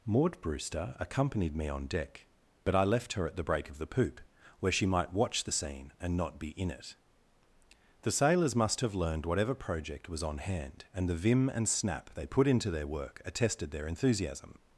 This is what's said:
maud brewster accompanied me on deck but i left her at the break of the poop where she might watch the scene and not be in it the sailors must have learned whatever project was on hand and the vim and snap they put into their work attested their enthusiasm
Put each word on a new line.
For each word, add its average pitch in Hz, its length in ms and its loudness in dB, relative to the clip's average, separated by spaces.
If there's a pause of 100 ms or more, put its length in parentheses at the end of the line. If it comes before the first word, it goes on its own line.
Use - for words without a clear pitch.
maud 143 380 2
brewster 80 580 -4
accompanied 95 560 0
me 78 120 -2
on 69 180 -4
deck - 400 -6 (380)
but 92 100 2
i 95 100 6
left 110 300 2
her 87 140 0
at - 80 -6
the 90 80 -4
break - 260 0
of 71 80 -12
the 78 80 -6
poop 92 340 0 (400)
where 95 120 2
she 98 160 2
might 90 260 2
watch 107 300 0
the - 80 -6
scene 69 480 -6
and 87 180 0
not 80 220 -2
be 80 120 -6
in 90 200 -2
it - 240 -12 (1040)
the 113 100 0
sailors 151 440 4
must 113 260 2
have 107 140 -2
learned 82 320 0
whatever 101 260 2
project 78 560 -6
was 80 140 -6
on 76 160 -4
hand 73 520 -6
and 90 160 -2
the 87 80 0
vim 123 340 4
and 113 200 0
snap - 460 -2
they 73 140 -8
put 135 200 4
into 117 240 4
their 76 160 -2
work 71 380 -6
attested 90 480 -2
their 76 140 -4
enthusiasm 87 720 -2 (180)